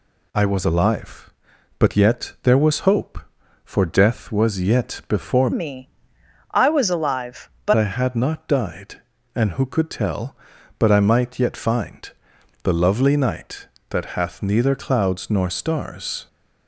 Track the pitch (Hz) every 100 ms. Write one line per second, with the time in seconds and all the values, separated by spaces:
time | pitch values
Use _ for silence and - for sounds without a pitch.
0 | _ _ _ 104 104 95 90 85 98 113
1 | - - - _ _ _ _ _ 104 104
2 | 101 - - - - 131 156 - - 208
3 | - - - _ _ _ _ - 87 95
4 | 104 - - 104 113 101 90 123 117 -
5 | - 104 - 127 131 254 156 131 127 _
6 | _ _ _ _ _ 196 262 320 196 170
7 | 156 131 123 - - _ - 117 104 101
8 | 127 120 131 160 - 135 95 92 101 -
9 | _ _ _ 123 110 85 127 - 156 -
10 | 98 78 123 _ - - - _ 110 104
11 | 101 120 123 - 120 - - 120 82 -
12 | - _ _ _ _ _ - 85 90 107
13 | 135 147 127 80 - - - _ _ 90
14 | - - 87 - 98 107 131 135 - 123
15 | 98 92 - 104 90 - - 156 82 98
16 | - - - _ _ _